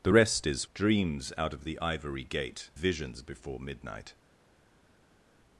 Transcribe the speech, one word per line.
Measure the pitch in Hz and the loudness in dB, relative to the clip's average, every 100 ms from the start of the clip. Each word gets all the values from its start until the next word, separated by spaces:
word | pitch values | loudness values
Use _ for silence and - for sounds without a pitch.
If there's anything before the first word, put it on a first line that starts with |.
The | 95 | 8
rest | 107 110 - 78 | 8 8 2 -2
is | 65 - | -2 -6
"dreams | - 104 107 90 71 64 - | 0 4 4 2 -2 -6 -4
out | 78 | -4
of | 71 | -4
the | 78 76 | -8 -6
ivory | 82 78 71 69 | -4 -4 -6 -8
gate, | 64 80 65 - - - | -6 -6 -6 -10 -16 -2
visions | 92 78 69 60 | -2 0 -6 -10
before | 64 69 71 64 | -14 -12 -10 -10
midnight." | 69 67 58 52 - - _ _ _ _ _ _ _ _ _ _ _ _ _ | -10 -10 -12 -12 -16 -20 _ _ _ _ _ _ _ _ _ _ _ _ _